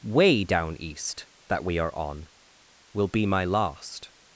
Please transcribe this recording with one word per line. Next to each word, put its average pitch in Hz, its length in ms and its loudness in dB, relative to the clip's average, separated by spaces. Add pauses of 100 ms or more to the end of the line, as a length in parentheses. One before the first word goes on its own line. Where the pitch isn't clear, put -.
"Way 127 400 4
Down 82 360 0
East" - 480 -10 (200)
that - 160 -2
we 87 140 0
are 82 160 0
on, 76 360 -8 (640)
will 104 160 0
be 107 200 0
my 95 180 2
last. 90 680 -2 (240)